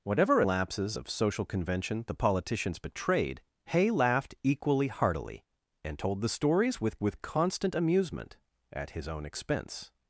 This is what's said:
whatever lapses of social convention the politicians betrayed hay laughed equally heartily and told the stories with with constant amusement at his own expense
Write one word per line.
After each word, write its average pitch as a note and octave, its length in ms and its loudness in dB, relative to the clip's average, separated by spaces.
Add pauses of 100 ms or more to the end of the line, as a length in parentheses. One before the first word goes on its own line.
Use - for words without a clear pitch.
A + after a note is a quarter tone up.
whatever F3+ 420 4
lapses F#2+ 500 0
of - 160 -8
social G#2 360 0
convention F#2 640 -2
the - 60 -4
politicians G2 640 0
betrayed F2 600 -2 (260)
hay F#3 220 2
laughed C3 540 2
equally C#3 460 2
heartily D#2 560 -2 (400)
and D2+ 120 -6
told G2 240 0
the A#2 60 0
stories F3+ 540 2
with A2 200 -2
with G#2 220 -2
constant F3+ 540 0
amusement E3+ 640 0 (340)
at C#2+ 200 -8
his D#2 180 -6
own D#2 160 -6
expense - 680 -6 (200)